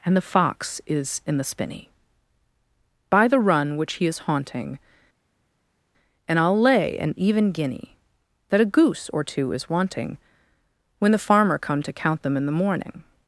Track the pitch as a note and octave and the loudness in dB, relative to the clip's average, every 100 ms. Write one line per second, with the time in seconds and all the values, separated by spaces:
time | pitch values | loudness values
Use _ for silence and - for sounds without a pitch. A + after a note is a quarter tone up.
0 | F3 F#3 - F#3+ D#3+ - - - - D3+ | 2 0 2 0 0 -2 -10 -12 -6 -4
1 | C#3 - - D3 C3+ - - - - _ | -4 -8 -4 -4 -4 -6 -8 -10 -18 _
2 | _ _ _ _ _ _ _ _ _ _ | _ _ _ _ _ _ _ _ _ _
3 | _ F#3+ A#3+ C4+ G3+ D#3 D3 D3 D#3 - | _ 4 4 4 4 2 0 -4 -6 -2
4 | E3 - - D3 C3+ B2+ D2 C#3 _ _ | -4 -2 -2 -2 -4 -10 -10 -12 _ _
5 | _ _ _ _ _ _ _ _ _ _ | _ _ _ _ _ _ _ _ _ _
6 | _ _ - E3 E3+ G#3 B3 B3 E3 - | _ _ -2 2 4 4 4 4 0 -4
7 | D#3 - F#3+ G#3+ G#3 D#3+ C#3+ - - _ | -6 0 0 2 0 0 -4 -6 -14 _
8 | _ _ _ _ _ G3+ A3 D4+ D#4+ - | _ _ _ _ _ 2 4 4 4 2
9 | - D3+ D3 - C3+ B2 - E3+ F#3 - | -6 -6 -4 -4 -2 -4 -2 -2 -2 -4
10 | - - _ _ _ _ _ _ _ _ | -8 -10 _ _ _ _ _ _ _ _
11 | G#3 G#3+ - G#3 G#3 D3 - C#3+ C#3+ - | 2 2 4 4 4 0 -2 -4 -4 -4
12 | D#3+ D#3 C#3 C#3 C#3+ D#3 G3 F3+ - - | -4 -2 -2 -2 -2 -2 -2 -2 -6 -16
13 | _ _ | _ _